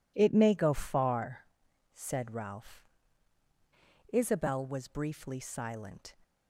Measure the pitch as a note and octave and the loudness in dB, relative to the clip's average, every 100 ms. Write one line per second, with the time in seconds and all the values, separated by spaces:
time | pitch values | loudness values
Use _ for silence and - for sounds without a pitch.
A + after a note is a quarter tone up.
0 | _ - G#3 G#3+ G#3+ F#3+ D#3+ C#3 - C#3 | _ 2 6 8 6 6 2 2 0 0
1 | C3 A#2+ A2+ B2+ _ _ _ _ _ - | 2 0 -4 -12 _ _ _ _ _ -16
2 | - C3+ A#2 A2+ G#2 G#2 - - _ _ | -6 -6 -6 -8 -10 -12 -16 -20 _ _
3 | _ _ _ _ _ _ _ _ _ _ | _ _ _ _ _ _ _ _ _ _
4 | - A3+ A#3+ G3 D3 C3+ C3+ C3+ B2 C#3+ | -2 0 0 -2 -2 -4 -4 -8 -8 -6
5 | D3+ D3+ - C3 - - A#2 A2+ G#2 - | -6 -6 -10 -10 -10 -10 -8 -8 -12 -16
6 | - _ _ _ | -20 _ _ _